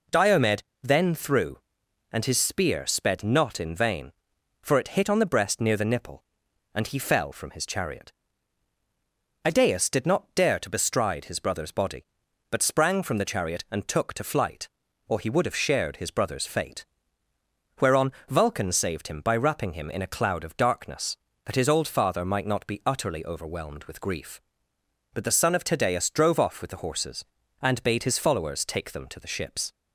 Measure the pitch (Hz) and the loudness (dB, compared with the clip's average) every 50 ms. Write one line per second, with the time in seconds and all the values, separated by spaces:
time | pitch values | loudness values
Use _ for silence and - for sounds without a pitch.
0 | _ _ - 170 185 208 202 160 127 107 104 101 _ _ _ _ - 127 139 156 | _ _ 2 4 6 6 6 6 6 4 2 0 _ _ _ _ 2 2 4 4
1 | 185 180 165 - - - 139 120 87 71 67 - _ _ _ _ _ _ _ _ | 4 2 0 -2 0 2 2 2 2 0 -6 -14 _ _ _ _ _ _ _ _
2 | _ _ - 113 110 131 123 - - - - - 190 151 92 73 65 - - - | _ _ -4 -2 0 0 0 2 0 0 0 2 2 2 2 0 -2 -4 -4 0
3 | - 113 95 - - 104 120 156 151 113 - - 87 80 85 87 117 117 95 76 | 0 0 0 0 0 2 2 2 2 0 -2 -6 -6 -6 -2 0 0 0 0 -4
4 | 65 67 _ _ _ _ _ _ _ _ _ _ _ - 147 131 - - - 190 | -8 -12 _ _ _ _ _ _ _ _ _ _ _ 2 2 2 2 0 -2 -2
5 | 196 208 208 220 220 175 - 113 101 101 - - 113 110 110 101 107 107 123 117 | 0 2 2 2 2 2 2 2 2 2 0 0 2 2 2 2 2 0 0 -2
6 | _ - 69 - _ _ _ _ _ _ _ _ _ _ _ 107 - - - 135 | _ -10 -18 -18 _ _ _ _ _ _ _ _ _ _ _ -4 -4 -2 -4 -6
7 | - - 160 110 76 71 69 - - 73 - - - - - 101 90 78 65 58 | 0 2 2 2 2 -2 -8 -12 -12 -12 -8 -10 -8 -6 -4 -4 -4 -4 -6 -10
8 | - - _ _ _ _ _ _ _ _ _ _ _ _ _ _ _ _ _ _ | -14 -20 _ _ _ _ _ _ _ _ _ _ _ _ _ _ _ _ _ _
9 | _ _ _ _ _ _ _ _ _ 160 165 254 262 175 95 90 - - - 135 | _ _ _ _ _ _ _ _ _ 2 4 6 4 4 4 2 -2 0 0 0
10 | - 165 185 - _ _ _ - 185 156 104 85 - 92 85 104 - - - 131 | 2 2 2 2 _ _ _ 2 4 4 2 0 -2 -6 -4 -2 -2 0 0 0
11 | 113 101 87 71 - - 85 - - 101 90 - 78 - _ - 98 92 - 65 | 0 0 -2 -4 -8 -8 -10 -4 -2 -2 -2 -2 -6 -4 _ -2 -2 -2 -2 -10
12 | _ _ _ _ _ _ _ _ _ _ - 110 - - - 156 156 170 190 196 | _ _ _ _ _ _ _ _ _ _ -2 0 0 2 4 4 4 4 2 0
13 | 175 - 123 104 98 - - 98 85 82 85 87 - _ 95 104 - - - 160 | 0 -2 -2 -2 -2 -2 -2 -4 -2 -2 -4 -6 -8 _ -6 -6 -4 0 0 0
14 | 143 - - - - - - 143 120 85 - _ - - _ _ _ _ _ _ | -2 -2 -8 -10 -8 -2 0 0 0 -2 -4 _ -16 -16 _ _ _ _ _ _
15 | _ - 113 107 - 110 120 170 175 - - - - - 143 123 90 73 69 - | _ -2 -2 -2 0 0 0 0 0 0 -2 -2 0 2 2 2 0 -2 -4 -8
16 | 90 - _ - 101 78 71 69 - - - 110 82 67 - - - _ _ _ | -10 -4 _ -2 -2 -2 -2 -8 -8 -4 -4 -4 -4 -4 -10 -18 -18 _ _ _
17 | _ _ _ _ _ _ _ _ _ _ _ _ _ _ _ - 135 131 131 135 | _ _ _ _ _ _ _ _ _ _ _ _ _ _ _ 2 4 6 6 6
18 | 131 135 - - - - 131 160 220 240 226 - 107 92 90 - - 92 82 76 | 4 2 -2 -8 -10 0 2 4 4 4 2 0 -2 0 0 0 0 0 -4 -4
19 | - - 82 76 - 117 117 117 123 151 151 - - 92 78 82 73 78 - 92 | -6 -8 -10 -2 0 0 2 2 2 0 0 0 -6 -6 -6 -6 -8 -6 -6 -6
20 | 95 - - - 113 101 90 82 80 82 - - 120 120 120 - - - 71 - | -6 -6 -4 -2 0 0 0 -2 -6 -10 -2 0 2 2 2 -2 -6 -14 -10 -8
21 | - - - _ _ _ _ _ _ - - 131 127 143 151 160 156 - - 135 | -6 -8 -8 _ _ _ _ _ _ -2 0 2 4 4 4 2 2 0 0 2
22 | 107 95 87 87 90 92 101 101 - 104 104 98 - - 104 - _ 131 135 - | 2 2 0 -2 -2 0 0 0 0 0 -2 -2 -2 -6 -10 -2 _ -2 -2 0
23 | - 101 82 78 - - 85 78 82 78 82 85 80 76 73 73 - - 73 - | -4 -6 -6 -6 -6 -6 -8 -8 -8 -8 -8 -8 -8 -8 -10 -12 -12 -14 -14 -6
24 | - 98 92 73 65 - - - _ _ _ _ _ _ _ _ _ _ _ _ | -4 -4 -4 -4 -6 -12 -18 -20 _ _ _ _ _ _ _ _ _ _ _ _
25 | _ _ _ 113 104 120 - - - 170 180 175 - - 170 135 113 95 87 87 | _ _ _ -6 -2 0 2 4 4 4 2 2 0 0 0 2 2 0 2 0
26 | - - _ - 156 165 165 156 120 85 - - - - 101 - - 82 71 - | -2 0 _ 4 4 4 4 4 2 0 0 -8 -10 -10 -10 -8 -8 -6 -6 -6
27 | - 67 - - - _ _ _ _ _ _ _ - 131 127 117 - 120 117 117 | -6 -6 -8 -12 -16 _ _ _ _ _ _ _ 0 0 0 2 0 0 0 0
28 | - 127 117 - - 165 139 101 80 76 69 - - - - 98 - - - 76 | 0 -2 -2 0 2 2 2 2 -2 -4 -4 -4 -6 -4 -4 -6 -6 -6 -10 -10
29 | 65 - - - - - - - 90 69 _ - - - _ _ _ _ | -10 -10 -16 -16 -12 -10 -8 -8 -8 -6 _ -6 -8 -8 _ _ _ _